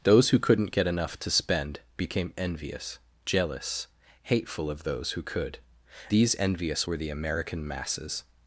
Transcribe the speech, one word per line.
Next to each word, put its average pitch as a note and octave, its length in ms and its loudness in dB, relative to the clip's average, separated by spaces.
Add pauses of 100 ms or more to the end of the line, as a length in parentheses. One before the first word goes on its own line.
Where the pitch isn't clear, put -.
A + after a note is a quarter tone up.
Those G#2+ 260 8
who B2+ 100 6
couldn't G#2+ 320 4
get F#2 160 0
enough F2 320 -2
to - 100 -8
spend D2+ 500 0 (180)
became F2+ 400 -2
envious, D2+ 640 -6 (260)
jealous, E2 640 0 (360)
hateful E2+ 460 0
of D2 140 -6
those C2+ 280 -4
who E2+ 100 -6
could - 380 -6 (500)
these A2+ 300 4
envious F2 480 0
were E2+ 100 -2
the D#2 120 -4
American D#2 580 -4
masses. - 560 -6 (240)